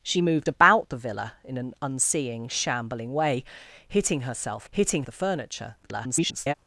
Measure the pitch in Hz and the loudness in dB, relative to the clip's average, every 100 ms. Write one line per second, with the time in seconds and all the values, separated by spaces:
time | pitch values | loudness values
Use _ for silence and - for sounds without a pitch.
0 | - 185 175 160 160 - 175 214 - 127 | 0 2 4 4 0 8 8 8 2 -8
1 | 120 101 107 - - 127 127 - 143 131 | -6 -6 -8 -12 -10 -8 -8 -6 -6 -2
2 | - 165 127 117 117 - - 123 117 120 | 0 0 -2 -6 -6 -4 -2 -2 -4 -8
3 | 117 143 156 127 - - - - - 202 | -4 0 2 0 -4 -20 -20 -20 -2 0
4 | - 151 127 117 117 107 - - 202 160 | 2 -2 -2 -6 -6 -8 -4 0 0 0
5 | 127 - 190 175 113 - 104 - - 104 | -4 -4 -2 -2 -6 -10 -12 -14 -10 -8
6 | 120 127 170 - - - | -2 0 0 -2 -4 -4